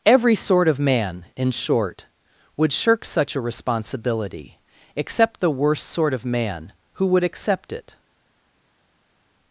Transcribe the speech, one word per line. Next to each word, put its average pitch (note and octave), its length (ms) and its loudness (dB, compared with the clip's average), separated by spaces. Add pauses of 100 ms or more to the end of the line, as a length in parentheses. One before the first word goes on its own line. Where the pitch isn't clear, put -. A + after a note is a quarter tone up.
Every A#3 280 6
sort F3+ 340 2
of C#3 120 0
man, G#2+ 480 0 (100)
in C3 140 0
short, A#2 560 -2 (500)
would D3+ 160 2
shirk - 320 0
such - 300 -2
a C#3 60 -2
responsibility, A2+ 1160 -4 (360)
except - 460 0
the E3+ 100 2
worst D3 320 0
sort D#3 280 -2
of B2 140 -6
man, G#2 480 -4 (200)
who F#3+ 140 -2
would F3+ 160 2
accept - 480 -4
it. - 240 -12 (1600)